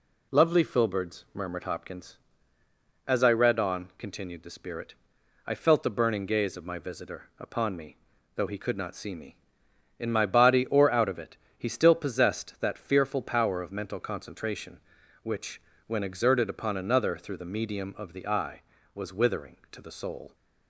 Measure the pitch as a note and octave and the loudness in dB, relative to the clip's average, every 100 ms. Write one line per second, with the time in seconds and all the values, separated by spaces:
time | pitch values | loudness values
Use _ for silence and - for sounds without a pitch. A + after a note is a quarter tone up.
0 | _ _ _ C3+ E3 F3 D#3+ B2+ A2 F#2+ | _ _ _ 4 6 4 2 2 2 2
1 | F2+ - - - F#2 F2 F#2 E2+ - F2+ | -4 -10 -12 -8 -6 -6 -4 -6 -6 -12
2 | - - _ _ _ _ _ _ _ _ | -14 -20 _ _ _ _ _ _ _ _
3 | - B2+ B2 A#2 A#2+ A2+ G2+ F#2 F2+ - | -2 4 4 6 4 4 0 -2 -6 -10
4 | G#2 - F#2 E2+ F2 - F#2 E2 - - | -10 -8 -8 -8 -12 -12 -8 -8 -10 -18
5 | _ _ _ _ - A2 - D3+ - G#2 | _ _ _ _ -8 0 4 4 2 0
6 | A2+ G#2+ G2 G#2+ G2+ F#2 E2 F2 F#2 E2+ | 0 0 0 0 0 -4 -8 -8 -8 -10
7 | F2 E2 - _ - - A2 F2+ D#2 _ | -10 -12 -14 _ -8 -2 -2 -4 -10 _
8 | _ _ _ - G2+ G2+ - G#2 F2+ - | _ _ _ -4 -4 -2 -4 -4 -6 -6
9 | G#2 F2 D2+ _ _ _ _ _ _ _ | -8 -8 -12 _ _ _ _ _ _ _
10 | A#2 A2+ G2+ A#2+ B2 B2+ B2+ C#3+ C#3+ A#2+ | 0 2 4 6 6 6 4 4 4 4
11 | G2+ E2+ D#2+ - _ _ A#2+ - E3 E3 | 0 -2 -12 -18 _ _ -6 4 6 6
12 | C#3+ A#2 A#2 - - - A2 - - C#3 | 0 2 2 2 -12 -4 -4 -4 2 2
13 | C3+ C#3 - A#2+ A2 F#2 F2 G2 G#2 G2 | 2 -2 -2 0 0 -2 -6 -8 -6 -8
14 | - G2+ - E2+ A2 G#2 - - _ _ | -6 -8 -8 -6 -6 -4 -10 -18 _ _
15 | _ _ A2+ G#2+ - - _ _ - A2 | _ _ -6 -6 -6 -16 _ _ -4 -2
16 | G2 F#2 A#2+ B2+ G2+ - A2 G2 F#2 B2+ | -2 0 2 2 0 -2 -4 -4 0 2
17 | G#2 E2 - F2+ F2 G#2 A2 G2+ G2 - | 2 -4 -8 -8 -6 -4 -4 -4 -6 -8
18 | F#2+ F2+ G2 G#2 D2 - _ _ _ - | -10 -8 -2 -2 -2 -10 _ _ _ -8
19 | F#2 F#2+ A#2 F2+ C#2 - _ - E2 - | -8 0 0 0 -8 -20 _ -16 -14 -8
20 | F#2+ C#2+ C#2 _ _ _ | -8 -8 -12 _ _ _